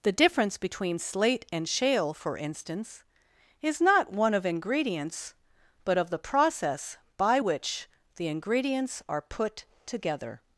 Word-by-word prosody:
The 205 - +4
difference 250 - +5
between 185 -2 -3
slate 220 +7 +1
and 165 -1 -3
shale, 255 - +3
for - - -5
instance, 160 +7 -8 0.6
is 305 -1 -1
not 380 - +6
one 215 +2 +3
of 195 -2 +1
ingredients, 175 - -2 0.5
but 185 -1 +3
of 175 -1 +1
the 170 - -2
process 295 - +1 0.2
by 230 +7 +5
which 275 - -1 0.3
the 170 -2 -4
ingredients 255 - -1
are 150 0 -2
put 215 +9 -5 0.2
together. 155 - -5
205 Hz, 135 wpm, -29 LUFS, 170-260 Hz, 0.6 s, not